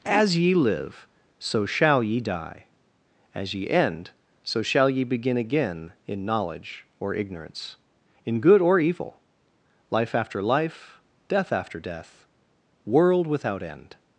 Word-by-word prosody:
"As 205 -3 +4
ye 175 +2 +4
live, 180 - 0 0.3
so 110 -3 -1
shall 140 +4 +4
ye 110 +2 -1
die; 90 -9 -7 0.7
as 95 +1 -6
ye 100 -1 -6
end, - - +1 0.3
so 115 - -2
shall 135 +4 +4
ye 130 -1 0
begin 125 0 -2
again 110 - -2
in 100 -1 -7
knowledge 100 -8 -5
or 100 - -4
ignorance, 95 -7 -8 0.5
in 115 0 -2
good 205 - +8
or 180 +3 +5
evil, 170 +2 -2 0.7
life 115 +1 -1
after 110 -4 -2
life, 145 +9 -2 0.3
death - - -1
after - - -4
death, - - -13 0.6
world 175 +8 +4
without 105 -10 -3
end." 75 -7 -14
115 Hz, 135 wpm, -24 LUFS, 100-155 Hz, 0.7 s, good